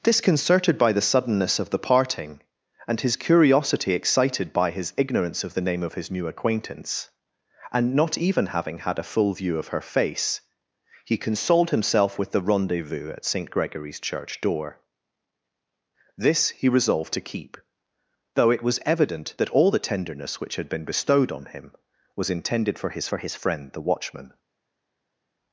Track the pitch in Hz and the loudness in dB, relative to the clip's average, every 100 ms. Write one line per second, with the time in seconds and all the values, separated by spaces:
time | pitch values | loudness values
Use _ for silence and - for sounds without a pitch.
0 | - 226 - 151 - 180 180 127 113 101 | 2 2 4 2 4 4 4 4 4 4
1 | - 131 120 104 92 - 92 92 - 127 | 2 2 2 0 2 0 -2 -4 2 2
2 | 131 - 76 73 _ _ _ _ - 113 | 2 -4 -8 -14 _ _ _ _ -4 -2
3 | 127 - - 170 147 135 143 123 - 90 | 0 -2 4 6 8 6 4 -2 0 0
4 | - - 135 - 87 - 90 87 87 - | 2 2 2 0 -2 0 0 -2 -4 -2
5 | 135 117 87 82 90 92 90 87 85 - | 0 0 0 -4 -4 -2 0 -2 -2 -6
6 | 82 92 85 - 113 110 - - - - | -6 -4 -4 -2 -2 -2 -4 -12 -8 -8
7 | - _ _ _ _ _ - 123 120 135 | -10 _ _ _ _ _ -4 0 2 2
8 | 160 - 180 180 98 87 82 85 92 87 | 0 0 0 0 0 -2 -4 -6 -4 -4
9 | - 113 104 92 92 80 - 80 - 135 | -2 0 2 0 -2 -2 -2 -6 -2 0
10 | 92 - - - _ _ _ _ _ - | 0 -2 -6 -6 _ _ _ _ _ -20
11 | - 113 - 107 - 170 170 95 - 110 | -4 -2 0 -2 2 2 4 0 2 2
12 | 101 - 98 104 92 101 95 87 76 76 | 2 0 -2 0 2 2 2 -2 -4 -8
13 | 73 - - 95 85 95 80 80 73 - | -8 -8 -6 -6 -4 -2 -2 -6 -10 -10
14 | - 73 71 - 104 80 76 - _ _ | -8 -8 -8 -4 -2 -2 -6 -12 _ _
15 | _ _ _ _ _ _ _ _ _ _ | _ _ _ _ _ _ _ _ _ _
16 | _ - 113 160 - - 131 123 113 82 | _ 0 2 2 -2 0 2 4 2 0
17 | 80 - - 92 - - _ _ _ _ | 0 -6 -6 -12 -12 -20 _ _ _ _
18 | _ _ _ - 117 120 120 120 - 165 | _ _ _ 2 4 4 0 -2 -2 2
19 | 147 80 76 - 110 135 185 131 - 98 | 2 0 -10 -4 2 4 4 2 0 -2
20 | 85 71 73 - - - 80 82 80 76 | -2 -6 -8 -8 -6 -6 -4 -6 -4 -4
21 | - 143 131 69 69 71 73 _ _ _ | 2 2 2 -2 -10 -16 -16 _ _ _
22 | _ - 95 87 - 117 104 90 87 - | _ -6 -2 -2 0 0 0 -2 -6 -6
23 | - 98 85 - 98 78 69 82 78 87 | -6 -6 -6 -2 -2 -2 -6 -6 -2 -2
24 | - - 65 _ _ _ _ _ _ _ | -4 -12 -16 _ _ _ _ _ _ _
25 | _ _ _ _ _ | _ _ _ _ _